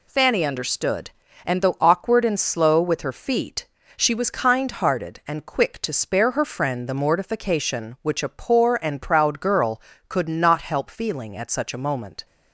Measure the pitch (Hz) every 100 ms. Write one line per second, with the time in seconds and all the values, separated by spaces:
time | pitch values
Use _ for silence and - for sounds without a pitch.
0 | _ 269 262 220 151 131 123 - 143 98
1 | - _ _ - - 180 185 - 165 175
2 | - 240 226 208 - 165 160 156 175 165
3 | 139 - - 247 117 - - _ _ -
4 | - 226 240 - 254 254 262 - 160 131
5 | 87 - - 151 - - 226 - - 147
6 | - 190 233 254 294 - 143 123 120 135
7 | 147 170 190 220 196 160 - 120 110 123
8 | 151 147 139 - - 233 233 240 160 143
9 | - 160 151 147 196 196 113 110 - -
10 | _ 185 160 160 170 165 - 147 - -
11 | 226 147 110 101 117 - 117 123 143 139
12 | 101 - - _ _